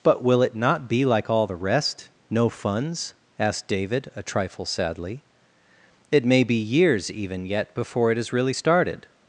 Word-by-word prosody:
"But - - +4
will 125 0 +5
it 125 - +1
not 120 +2 +1
be 120 +4 +2
like 110 -5 +1
all 110 -1 +2
the 95 -3 -8
rest, 95 +3 -1 0.2
no 115 +1 +2
funds?" 125 +13 -4 0.2
asked 105 -1 -2
David 95 -2 -3
a - - -10
trifle - - -4
sadly. 85 - -4 0.9
"It 145 -4 +4
may 130 +1 +6
be 120 0 0
years 115 - +2
even 95 -3 -7
yet 105 +2 -4
before 120 -1 0
it 115 - +1
is 120 0 -5
really 125 +1 +1
started." 160 +6 +1
115 Hz, 175 wpm, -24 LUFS, 105-130 Hz, 0.9 s, may